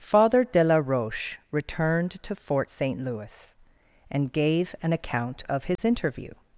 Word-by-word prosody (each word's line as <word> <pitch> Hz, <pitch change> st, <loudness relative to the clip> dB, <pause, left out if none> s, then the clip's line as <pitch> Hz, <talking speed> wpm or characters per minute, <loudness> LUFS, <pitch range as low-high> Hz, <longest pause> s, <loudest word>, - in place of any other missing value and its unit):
Father 225 Hz, +4 st, +6 dB
de 180 Hz, -9 st, +4 dB
la 160 Hz, -1 st, +5 dB
Roche 130 Hz, -6 st, -2 dB
returned 160 Hz, +3 st, 0 dB
to 205 Hz, -, -6 dB
Fort 140 Hz, -7 st, -2 dB
Saint 130 Hz, -2 st, -3 dB
Louis, 115 Hz, -5 st, -8 dB, 0.6 s
and 140 Hz, -2 st, -2 dB
gave 160 Hz, +4 st, +2 dB
an 165 Hz, 0 st, 0 dB
account 125 Hz, -5 st, -3 dB
of 140 Hz, -1 st, -2 dB
his 180 Hz, +4 st, -3 dB
interview. 235 Hz, +1 st, 0 dB
155 Hz, 145 wpm, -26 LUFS, 130-180 Hz, 0.6 s, Father